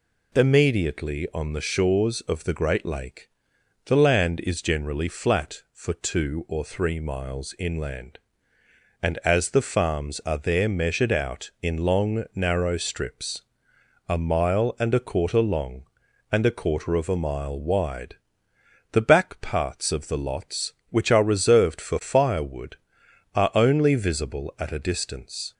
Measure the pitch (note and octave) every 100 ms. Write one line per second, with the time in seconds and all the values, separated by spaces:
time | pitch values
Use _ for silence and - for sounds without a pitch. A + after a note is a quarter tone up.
0 | _ _ _ C3+ C3 C#3 D3 A2 D#2+ -
1 | D2+ D2 E2 E2+ D#2 D2 - - F#2 F#2+
2 | A2+ A2+ - E2 - E2 D#2 F#2+ - C#2+
3 | B1+ - - _ _ _ _ _ - C#3
4 | D3 A#2 F2 E2 - F2 - D#2 D2 D2
5 | E2+ - B2 G2 - - _ _ - E2
6 | - F2+ D2 D#2 - D#2+ C#2+ - E2+ E2
7 | D#2 C2+ C2+ C2+ C#2 - F2 E2 D2 C2
8 | B1+ - _ _ _ _ _ _ _ _
9 | E2+ E2+ E2+ F2 - C#3 - G#2+ E2 D2+
10 | D2 - - D2+ F2+ E2+ G#2+ F#2 E2 -
11 | A#2+ F2 C2+ B1 - _ E2+ E2 F2 F#2+
12 | G#2 A2 - F#2+ F2+ F2 F2 E2+ - -
13 | B1+ _ - - _ _ _ _ _ _
14 | - E2+ E2 E2 F2 G2 A#2+ - A#2 B2
15 | - - - A2+ A2+ E2 C2 B1+ - _
16 | _ _ _ G#2+ A2+ - F2 D#2 - E2+
17 | D#2+ F2+ D#2 C#2+ C#2+ C#2 D2+ G2 D#2 B1+
18 | B1 - _ _ _ _ _ _ _ A2+
19 | A2+ E3 - - - F2+ C2+ - - D2+
20 | - D2 C#2 C2+ - - - _ _ A2+
21 | - A2+ G#2+ G2+ - A#2 F2+ - - D#2+
22 | - C3 C#3 F2 C#2+ B1+ B1 - _ _
23 | _ _ _ - G2 A2 A#2+ D3 D3 C3+
24 | G2+ D2+ C#2+ C#2+ D2 - D#2 D#2 F2+ E2+
25 | - C2 A#1+ - -